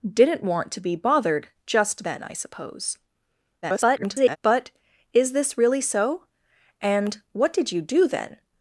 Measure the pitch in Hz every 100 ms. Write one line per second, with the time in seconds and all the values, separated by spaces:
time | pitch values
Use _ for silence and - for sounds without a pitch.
0 | 214 196 269 330 196 170 - - 175 170
1 | 247 294 196 151 - _ - 226 208 -
2 | 175 143 - - - - - - - -
3 | _ _ _ _ _ _ 170 190 233 269
4 | 196 269 254 - 220 254 - _ _ _
5 | _ 240 254 269 277 - 233 269 254 208
6 | 226 349 _ _ _ _ _ _ 202 202
7 | 208 - _ 202 302 359 262 175 160 302
8 | 339 - 52 - _ _